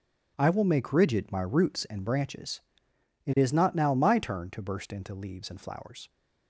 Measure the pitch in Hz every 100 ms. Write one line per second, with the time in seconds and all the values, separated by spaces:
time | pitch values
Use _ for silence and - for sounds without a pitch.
0 | _ _ _ - 147 190 196 147 - 147
1 | 185 110 - 95 92 135 185 - - 104
2 | 95 135 139 - - - _ _ _ _
3 | _ _ - 135 131 156 143 147 147 131
4 | 160 226 - 95 87 - 98 98 - 101
5 | 95 98 98 92 - 98 - - - -
6 | - _ _ _